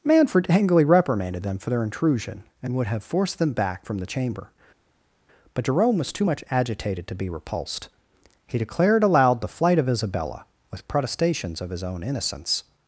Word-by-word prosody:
Manfred 300 - +5
angrily 180 -2 +6
reprimanded 120 - +3
them 95 -1 -4
for 100 - -7
their 120 -2 0
intrusion, 110 -3 -2 0.2
and 125 -1 -4
would 125 -2 -1
have 110 -1 -4
forced 185 - -1
them 160 -4 +1
back 95 -5 -3
from 105 -3 -5
the 90 - -7
chamber; 125 -3 -5 1.0
but 125 - -4
Jerome 200 - +3
was 140 - -3
too 205 - -1
much 160 -8 0
agitated 110 -8 -2
to - - -7
be 95 +1 -5
repulsed. 80 -3 -7 0.6
He 120 - -3
declared 175 - +3
aloud 130 - +6
the 105 - -5
flight 170 +5 +3
of 135 - -2
Isabella, 110 -6 -3 0.3
with - - -13
protestations 140 - -1
of 90 0 -8
his 90 0 -7
own 90 -2 -7
innocence. 135 +1 -2
125 Hz, 175 wpm, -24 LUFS, 100-170 Hz, 1.0 s, angrily